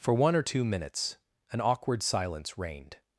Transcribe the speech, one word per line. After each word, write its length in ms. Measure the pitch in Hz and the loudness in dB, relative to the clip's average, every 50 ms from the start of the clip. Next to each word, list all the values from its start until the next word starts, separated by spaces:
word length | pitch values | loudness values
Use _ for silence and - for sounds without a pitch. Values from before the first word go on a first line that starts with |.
For 140 | - - 120 | 2 2 4
one 200 | 120 139 160 170 | 6 6 4 4
or 60 | 165 | 4
two 240 | 139 - - 131 123 | 0 2 0 0 0
minutes 540 | 113 101 90 78 67 _ - - - - _ _ _ _ _ _ _ | 2 0 -2 -2 -6 _ -6 -6 -6 -8 _ _ _ _ _ _ _
an 80 | - 117 | -4 0
awkward 420 | 107 117 123 - - - 123 110 | 2 2 2 2 0 -2 -2 0
silence 540 | - - - 98 92 90 82 76 76 - - | 0 0 0 0 0 -2 -4 -6 -8 -10 -8
reigned. 400 | - 90 82 76 71 67 65 - - _ _ _ | -6 -6 -6 -6 -10 -14 -16 -20 -20 _ _ _